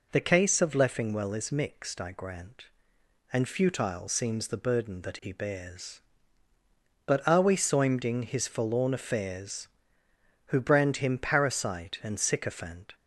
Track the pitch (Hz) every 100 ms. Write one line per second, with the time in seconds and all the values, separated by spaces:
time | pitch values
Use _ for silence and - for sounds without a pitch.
0 | _ 139 - 180 196 - 170 139 127 -
1 | 113 107 101 110 - 143 143 - - -
2 | 90 90 92 90 92 - - _ _ _
3 | _ _ _ 127 127 - 185 - 104 87
4 | 95 - 120 110 - 104 127 120 107 90
5 | 92 - 101 92 104 95 90 87 - -
6 | _ _ _ _ _ _ _ _ _ _
7 | - 139 - 175 196 190 - 143 135 127
8 | 123 120 117 123 - - 110 120 131 131
9 | - 113 95 92 98 - - _ _ _
10 | _ _ _ _ _ 139 120 147 143 135
11 | 135 127 - 147 143 - 113 87 87 -
12 | 110 104 - - - - 87 85 92 -